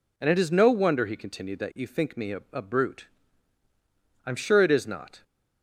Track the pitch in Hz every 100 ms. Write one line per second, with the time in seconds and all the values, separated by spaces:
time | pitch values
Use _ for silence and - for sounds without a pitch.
0 | _ _ 139 175 170 175 233 220 190 139
1 | 107 107 101 - 95 98 104 - 123 -
2 | 156 - 104 95 - 135 98 123 120 -
3 | - _ _ _ _ _ _ _ _ _
4 | _ _ - 123 - 208 180 139 107 90
5 | - - _ _ _ _